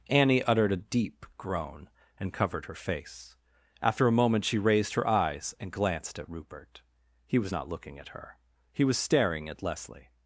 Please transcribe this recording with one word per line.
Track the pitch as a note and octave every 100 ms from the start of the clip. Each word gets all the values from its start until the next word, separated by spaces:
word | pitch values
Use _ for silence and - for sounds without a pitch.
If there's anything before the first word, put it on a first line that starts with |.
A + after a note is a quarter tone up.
| -
Annie | C#3+ C3+ B2+
uttered | - A2+ G#2
a | F#2+
deep | - A#2+ A2 _ - -
groan, | - F2 D2+ D2 - _ _ _
and | F#2+
covered | - G2 E2
her | -
face. | D#2+ - D#2 - - - _ _ _ _ _
After | A2+ - B2+
a |
moment | A#2 A#2+ A2
she | - A2
raised | G#2 G#2+ G#2
her | - -
eyes, | G#2+ D#2+ D2 - -
and | F#2+
glanced | F#2+ G2+ D#2+ - -
at | D2+
Rupert. | E2 D#2+ C#2+ D2 - _ _ _ _ _
He | B2+
was | G2
not | F2+ C#2
looking | E2 D2+ C#2+
at | C#2+
her; | - - - _ _ _
he | -
was | C3+ B2
staring | - D3+ G2+ D#2 D#2
at | D#2
Leslie. | E2 D#2 - C#2 - _